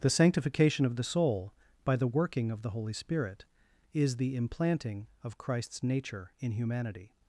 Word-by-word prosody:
The 135 - +5
sanctification 155 -1 +6
of 120 -2 0
the 125 - -2
soul 120 - +1 0.3
by 130 -1 +3
the 130 0 +2
working 135 -4 +1
of 110 -1 -6
the 120 - -4
Holy 110 0 -5
Spirit 130 - -3 0.5
is 140 -5 +2
the 130 +1 -1
implanting 120 -4 -1 0.2
of 115 -3 -9
Christ's 120 -1 -4
nature 125 -8 -3
in 125 -3 -3
humanity. 115 -3 -4
125 Hz, 165 wpm, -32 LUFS, 115-145 Hz, 0.5 s, sanctification